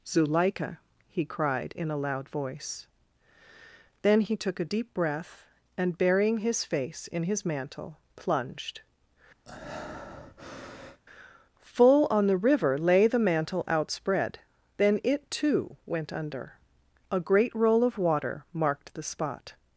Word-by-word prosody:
"Zuleika!" 170 +2 0 0.3
he 170 -5 -2
cried 145 -5 -3
in 165 -3 -5
a 150 - -3
loud 140 -1 -4
voice. 145 -1 -7 1.1
Then 210 +2 +6
he 220 +1 -1
took 190 -3 -5
a 180 - -1
deep 220 +8 -4
breath, 165 -2 -4 0.3
and, 180 -2 -2
burying 195 +5 +3
his 230 +1 0
face 160 +1 -5
in 170 -1 -4
his 205 +3 -2
mantle, 150 -1 -7 0.2
plunged. 445 - -4 2.8
Full 270 +5 +6
on 210 -2 +3
the 195 -1 +4
river 225 - +3
lay 180 +7 +6
the 245 - +1
mantle 175 -5 +1
outspread. 165 +4 -1 0.4
Then 205 +1 +4
it, 275 +3 -1
too, 300 -1 0
went 160 -2 -5
under. 150 -4 -8 0.5
A 190 - +1
great 200 +7 +3
roll 225 +1 +4
of 245 -2 +1
water 150 -6 -1
marked 145 -4 -2
the 155 - -9
spot. 155 - -7
180 Hz, 125 wpm, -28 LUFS, 155-215 Hz, 2.8 s, Then